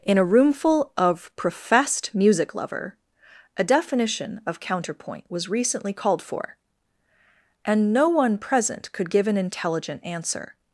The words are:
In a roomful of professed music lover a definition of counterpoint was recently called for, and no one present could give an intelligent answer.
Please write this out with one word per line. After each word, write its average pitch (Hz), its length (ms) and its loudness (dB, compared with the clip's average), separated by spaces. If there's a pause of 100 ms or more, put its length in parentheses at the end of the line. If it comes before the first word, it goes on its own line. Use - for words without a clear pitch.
In 202 140 4
a 190 80 6
roomful 285 720 4
of 180 380 0
professed - 800 0
music 196 400 2
lover - 420 -8 (600)
a 196 60 -2
definition 240 840 0
of 165 120 -6
counterpoint - 720 -8
was 175 200 -6
recently 202 440 -2
called 196 280 0
for, - 360 -10 (1080)
and 214 280 2
no 285 160 4
one 262 300 2
present - 540 -2
could 170 180 -6
give 202 180 2
an 214 80 0
intelligent 165 680 -4
answer. - 500 -8 (200)